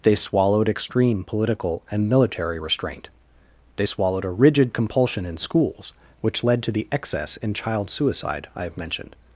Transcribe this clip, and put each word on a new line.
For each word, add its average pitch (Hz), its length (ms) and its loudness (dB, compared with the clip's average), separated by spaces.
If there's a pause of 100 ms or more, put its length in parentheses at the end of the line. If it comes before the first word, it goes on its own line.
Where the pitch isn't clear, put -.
They 107 120 6
swallowed 104 520 2
extreme 113 560 0
political 107 640 -2
and 104 200 -2
military 101 500 2
restraint. 80 520 -6 (640)
They 190 100 0
swallowed 95 400 0
a 95 80 -4
rigid 131 420 4
compulsion 117 520 0
in 85 120 -6
schools, - 560 0 (280)
which - 240 0
led 120 180 2
to - 80 -2
the 107 200 -2
excess - 460 -2
in 107 160 -4
child 104 380 -4
suicide 80 640 -2
I - 80 -8
have 85 140 -8
mentioned. - 400 -8 (180)